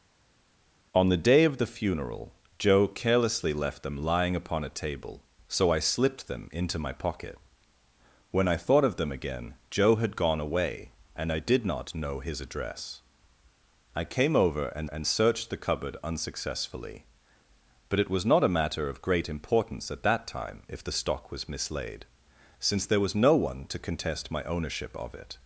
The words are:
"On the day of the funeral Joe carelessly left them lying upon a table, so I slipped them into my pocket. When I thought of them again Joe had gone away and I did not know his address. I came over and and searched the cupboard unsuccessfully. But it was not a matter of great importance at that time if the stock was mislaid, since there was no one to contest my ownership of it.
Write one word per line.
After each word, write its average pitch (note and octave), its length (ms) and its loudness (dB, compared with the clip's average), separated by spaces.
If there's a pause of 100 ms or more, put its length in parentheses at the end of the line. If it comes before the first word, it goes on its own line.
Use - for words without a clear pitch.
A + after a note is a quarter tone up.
(920)
"On F#2 160 6
the F2+ 200 4
day D3+ 160 10
of D3 140 2
the A#2 120 0
funeral C2 600 -4 (260)
Joe G2 300 6
carelessly A2+ 640 2
left D2 320 -2
them C#2+ 180 -4
lying F2 320 2
upon E2 300 -2
a - 140 -10
table, C#2+ 440 -8 (240)
so F2+ 240 4
I D#2+ 80 4
slipped - 480 0
them A1 240 -8
into F2 280 -4
my C#2+ 120 -4
pocket. - 480 -6 (960)
When F#2 160 4
I E2+ 80 4
thought C#3 260 4
of A2+ 140 0
them D2+ 160 -2
again B1+ 420 -8 (160)
Joe G#2 240 6
had A2 280 -2
gone D#2+ 180 2
away D2 500 -2 (240)
and E2 160 -4
I D#2+ 80 0
did A#2 260 0
not C#2 300 -4
know C#2+ 240 -4
his C#2 220 -6
address. - 600 -10 (920)
I E2+ 80 -2
came C#3 320 0
over D2+ 340 4
and D#2 220 -6
and D2+ 220 -6
searched A2+ 420 0
the - 140 -8
cupboard D2+ 400 -4
unsuccessfully. B1 1040 -8 (840)
But G2 120 2
it G2+ 100 0
was F#2 140 2
not D3 200 4
a F2+ 120 2
matter D2+ 320 0
of C2+ 140 -8
great F2+ 260 0
importance D2 640 -2
at - 100 -10
that A2+ 240 0
time - 400 -10
if - 160 -12
the - 100 -6
stock - 380 -4
was - 180 -10
mislaid, C#2 560 -8 (540)
since G2+ 260 -2
there G#2 160 2
was G2 140 0
no C3+ 220 6
one C#2 300 -2
to - 120 -8
contest - 540 -6
my D2 100 -4
ownership D#2+ 540 -4
of A#1 180 -8
it. - 200 -14 (120)